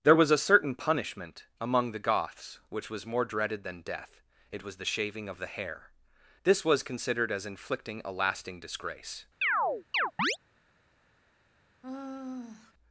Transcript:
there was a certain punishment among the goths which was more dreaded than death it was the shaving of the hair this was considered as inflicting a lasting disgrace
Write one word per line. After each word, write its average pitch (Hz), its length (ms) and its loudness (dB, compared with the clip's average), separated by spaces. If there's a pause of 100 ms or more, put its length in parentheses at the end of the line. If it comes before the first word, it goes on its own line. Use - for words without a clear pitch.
there 151 120 12
was 156 160 8
a 151 60 8
certain 165 360 6
punishment 110 720 -4 (140)
among 123 320 2
the 107 100 -8
goths - 580 -2 (100)
which 104 200 -6
was 107 160 -8
more 117 180 0
dreaded 107 420 -4
than 87 180 -10
death - 400 -10 (280)
it 98 140 -10
was 95 140 -10
the 92 80 -10
shaving 104 420 -4
of 87 120 -10
the 90 80 -6
hair - 440 -10 (540)
this - 180 6
was 151 200 4
considered 120 500 -2
as 98 120 -4
inflicting 107 600 -8
a 98 80 -6
lasting 92 480 -2
disgrace - 640 -10 (3750)